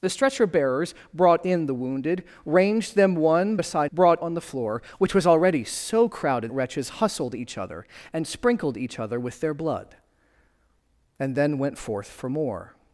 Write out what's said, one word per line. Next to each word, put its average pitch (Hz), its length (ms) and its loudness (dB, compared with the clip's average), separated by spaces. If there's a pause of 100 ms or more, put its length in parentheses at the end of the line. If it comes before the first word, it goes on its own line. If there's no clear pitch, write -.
The 190 80 -2
stretcher 262 380 2
bearers 147 460 0 (200)
brought 170 320 4
in 175 220 2
the 135 80 -2
wounded, 135 480 -4 (200)
ranged 196 520 2
them 190 200 6
one 170 420 2
beside 156 360 -2
brought 170 320 4
on 165 160 -4
the 170 60 -4
floor, 117 420 -4 (160)
which 190 160 0
was 185 100 4
already 165 380 4
so - 440 0
crowded 123 440 -4
wretches 131 380 -6
hustled 147 440 -4
each 123 220 -10
other 90 300 -10 (260)
and 160 160 -4
sprinkled 196 480 0
each 120 240 -8
other 113 180 -4
with 123 220 -8
their 156 140 -2
blood, 143 420 -6 (1200)
and 135 160 -4
then 143 240 0
went 139 200 -4
forth 101 300 -8
for - 220 -12
more. 120 440 -6 (200)